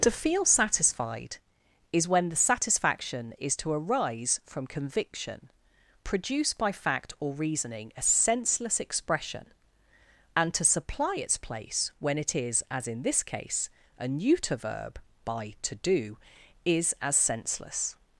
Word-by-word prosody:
To - - +7
feel 345 - -1
satisfied 125 - +4 0.6
is 170 0 +3
when 180 -1 +3
the 165 - -9
satisfaction 150 - +2
is 140 0 -1
to 160 - -4
arise 150 - 0
from 140 -3 -8
conviction 145 +8 -7 0.5
produce 265 - -1
by 215 -3 0
fact 190 - -3
or 145 -1 -5
reasoning 120 -8 -4
a 130 - -14
senseless 230 - +4
expression; - - -3 0.9
and 165 0 +2
to - - +1
supply 285 - +3
its 480 +6 0
place, - - -4
when 145 -1 -2
it 150 +2 -1
is, 120 -5 +1
as 130 -3 -5
in 115 +2 -7
this - - +3
case, - - -4 0.3
a 120 - -7
neuter 210 - +1
verb, - - -9 0.2
by 110 -2 -7
to - - -3
do, 110 - -1 0.5
is 170 -1 +3
as 140 0 +1
senseless. 115 -1 +1
155 Hz, 135 wpm, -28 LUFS, -, 0.9 s, To